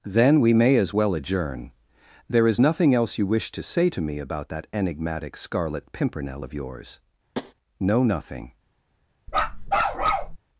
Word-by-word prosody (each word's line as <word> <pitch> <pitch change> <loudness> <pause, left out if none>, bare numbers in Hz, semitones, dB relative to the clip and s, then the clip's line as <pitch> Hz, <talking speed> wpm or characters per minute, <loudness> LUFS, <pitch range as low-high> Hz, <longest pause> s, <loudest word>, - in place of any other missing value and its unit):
"Then 120 +9 +5
we 115 0 +5
may 120 +4 +6
as 100 -1 0
well 105 -2 +2
adjourn. 75 -6 -4 0.6
There 115 -1 +4
is 115 +2 +3
nothing 150 +2 +5
else 115 -4 +1
you 105 - +1
wish 110 +3 -1
to - - -7
say 175 0 +1
to 95 - -6
me 75 -2 -4
about 75 +1 -7
that 80 0 -8
enigmatic 80 -6 -4
Scarlet - - -5
Pimpernel 70 0 -5
of - - -12
yours?" 65 -4 -10 0.8
"No 105 +6 +3
nothing." 105 -11 -3
100 Hz, 140 wpm, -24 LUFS, 75-115 Hz, 0.8 s, may